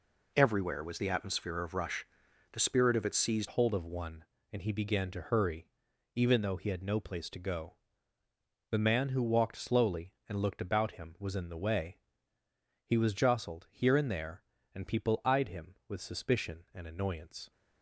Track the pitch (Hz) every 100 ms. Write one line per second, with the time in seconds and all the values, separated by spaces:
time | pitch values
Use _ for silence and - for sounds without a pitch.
0 | _ _ _ - 135 101 87 71 80 85
1 | 98 92 - - 87 85 87 92 85 -
2 | - _ _ _ _ - - 123 123 117
3 | 101 - - 110 104 - 120 101 82 87
4 | 85 80 - _ _ 104 101 104 104 101
5 | 95 87 - 113 95 80 - _ _ _
6 | _ 120 120 123 101 92 104 90 95 107
7 | - 87 - 92 95 87 80 _ _ _
8 | _ _ _ _ _ _ _ 107 107 117
9 | 139 131 117 113 113 - - 123 113 85
10 | 85 _ - 101 98 - 98 107 110 -
11 | 82 82 98 95 87 82 101 104 82 -
12 | _ _ _ _ _ _ _ _ _ 117
13 | 110 101 127 120 - 82 - _ 123 139
14 | 143 87 80 87 _ _ _ 98 92 113
15 | - 110 127 139 117 85 80 - _ 98
16 | - 110 - 123 - 80 - 92 82 82
17 | 98 82 82 - - _ _ _